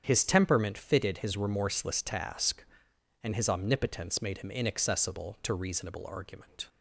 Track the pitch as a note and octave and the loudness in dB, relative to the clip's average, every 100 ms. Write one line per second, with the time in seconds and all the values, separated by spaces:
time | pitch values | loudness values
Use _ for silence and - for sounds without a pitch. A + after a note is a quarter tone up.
0 | - B2 - F#3 F#3+ C3 G#2+ - - C#3+ | 4 2 6 6 6 4 4 -4 2 2
1 | G2+ F#2 G#2+ F#2+ G2+ G2+ G2+ - - - | 4 -2 -4 0 0 2 0 0 -2 -4
2 | - G2 - - - - - - _ _ | -4 -4 -6 -2 -2 -2 -14 -20 _ _
3 | _ _ A2+ G#2+ A2 F#2 G2+ C3+ - - | _ _ -4 0 2 2 2 0 0 -4
4 | E2+ - G2+ F#2+ G2 B2+ A2+ - - G2 | -4 -4 -2 -4 -6 -2 -2 0 0 0
5 | - F#2 E2+ - - F#2 F#2 F2 F#2 D#2+ | 0 -4 -8 -8 -4 -2 -2 -4 -6 -8
6 | - - F#2 - - - - _ | -8 -10 -10 -16 -18 -16 -16 _